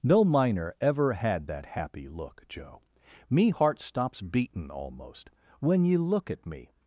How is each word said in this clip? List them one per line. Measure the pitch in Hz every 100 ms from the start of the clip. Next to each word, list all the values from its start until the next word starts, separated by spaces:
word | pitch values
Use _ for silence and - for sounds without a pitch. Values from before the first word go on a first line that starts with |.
No | 123 202
miner | 196 147 127 95 82 -
ever | 139 143 139
had | 95 117 90 73
that | 71 65
happy | - 76 73 67
look, | 82 71 - _
Joe; | - 71 - _ _ _ - _
me | 139 226
heart | 170 151 -
stops | - - 123 -
beatin' | 90 123 123 95 71
almost | 69 69 64 64 - - _ _ _
when | 143 185
ye | 175 175
look | 170 208 -
at | 92 85
me!" | 73 62 _